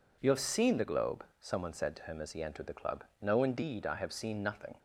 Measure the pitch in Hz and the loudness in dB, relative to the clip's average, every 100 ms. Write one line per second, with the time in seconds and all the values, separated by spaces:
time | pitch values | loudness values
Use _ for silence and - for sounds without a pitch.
0 | _ _ 135 135 - - 247 170 104 69 | _ _ 4 4 2 4 4 4 2 2
1 | 58 - - _ - 95 87 - 76 76 | 2 -2 -10 _ -4 -2 -2 -2 -2 -2
2 | - 80 78 80 78 73 76 78 - - | -10 -8 -6 -4 -6 -6 -10 -4 -4 -4
3 | - _ 101 110 135 120 160 107 80 78 | -10 _ 2 4 4 0 -2 -2 -4 -4
4 | 87 - 110 107 104 104 - - | -4 -4 -4 -2 -2 -4 -12 -14